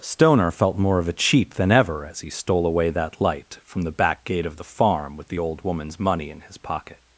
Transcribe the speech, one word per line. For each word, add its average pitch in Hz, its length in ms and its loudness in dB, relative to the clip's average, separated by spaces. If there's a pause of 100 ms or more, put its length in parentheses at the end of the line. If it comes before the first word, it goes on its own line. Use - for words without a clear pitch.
Stoner 139 480 4
felt 95 300 0
more 98 180 4
of 87 100 0
a 85 60 -2
cheat - 380 2
than 95 200 2
ever 87 340 2
as - 160 -14
he 80 100 -12
stole 87 340 -2
away 85 240 2
that 80 320 -4
light 78 420 -2
from - 200 -6
the 80 80 -4
back 80 340 -2
gate 87 220 -4
of 76 100 -10
the - 60 -16
farm 76 520 0
with 76 120 -16
the 90 120 -6
old 82 260 -4
woman's 80 360 -6
money 85 320 -2
in 73 100 -16
his - 160 -20
pocket. - 440 -10 (160)